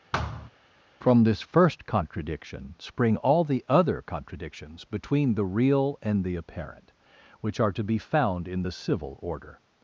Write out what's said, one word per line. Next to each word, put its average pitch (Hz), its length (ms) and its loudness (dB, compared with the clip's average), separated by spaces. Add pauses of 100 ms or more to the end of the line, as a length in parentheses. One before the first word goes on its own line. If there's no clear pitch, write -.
(1000)
From 120 220 6
this 107 180 4
first - 460 2
contradiction 78 880 -6
spring - 400 2
all 160 260 2
the 139 240 -2
other 135 340 2
contradictions 78 840 -12
between 135 500 0
the 101 100 0
real 135 560 2
and 104 240 0
the 90 120 -2
apparent, - 560 -12 (480)
which 107 200 -4
are 107 120 2
to 113 100 -4
be 107 160 0
found 101 480 0
in 92 160 -4
the 90 120 -2
civil 76 500 -4
order. 78 400 -8 (220)